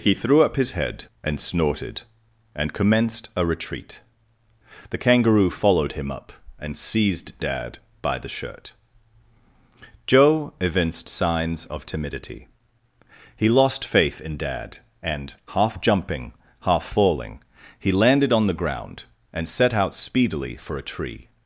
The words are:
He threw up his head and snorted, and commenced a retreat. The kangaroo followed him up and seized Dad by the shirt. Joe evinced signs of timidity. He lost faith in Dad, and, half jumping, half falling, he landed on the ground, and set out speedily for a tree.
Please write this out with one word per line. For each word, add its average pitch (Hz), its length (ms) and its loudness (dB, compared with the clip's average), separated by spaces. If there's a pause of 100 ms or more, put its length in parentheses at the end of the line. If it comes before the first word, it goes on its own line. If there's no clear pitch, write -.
He 98 140 4
threw 143 260 4
up 135 140 2
his 131 160 0
head 67 340 -6 (180)
and 76 160 -2
snorted, 69 600 -2 (540)
and 76 180 -4
commenced 110 640 0
a 90 80 0
retreat. - 560 -6 (880)
The 113 80 -6
kangaroo 110 540 4
followed 85 400 2
him 69 180 -6
up - 240 -12 (260)
and 73 160 -8
seized 101 640 0
Dad 64 400 -6 (240)
by 69 160 -2
the 60 120 -12
shirt. - 440 -12 (1300)
Joe 147 520 2
evinced 85 480 -2
signs 82 580 -2
of 73 200 -10
timidity. 67 640 -8 (880)
He 107 100 2
lost 131 380 4
faith 82 340 2
in 78 180 -6
Dad, 65 420 -8 (240)
and, 71 320 -6 (140)
half 104 320 0
jumping, 76 520 0 (280)
half 87 220 2
falling, 69 560 2 (400)
he 98 120 0
landed 123 420 4
on 110 140 4
the 92 80 0
ground, 69 480 -6 (280)
and 82 160 -4
set 123 260 2
out 98 200 0
speedily 78 640 -2
for - 220 -8
a 67 120 -10
tree. 60 400 -10 (160)